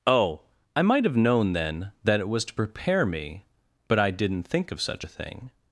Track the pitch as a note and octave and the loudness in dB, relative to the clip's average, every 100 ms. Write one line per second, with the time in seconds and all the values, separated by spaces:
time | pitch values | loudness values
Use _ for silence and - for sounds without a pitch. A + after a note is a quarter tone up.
0 | - B2+ F#2 D#2 _ _ _ - F#3+ C#4 | 4 4 2 -2 _ _ _ 0 2 2
1 | A3+ A#2+ A#2 A#2+ G2+ F2 D#2 D#2 G2 _ | 2 4 4 4 2 0 -2 -4 -8 _
2 | G#2+ G#2 G2 A2+ - - G#2+ - - F#3 | 0 2 0 -4 -4 -4 -4 -4 -2 0
3 | A#2 D#2+ D2+ F2 _ _ _ _ _ A2 | 0 -2 -8 -14 _ _ _ _ _ 2
4 | G2+ F#2+ G#2 F#2+ - E3+ F3+ - - - | 2 0 -2 -2 -2 -4 -4 -6 -8 -8
5 | - - - - B2+ _ _ | -12 -12 -12 -12 -18 _ _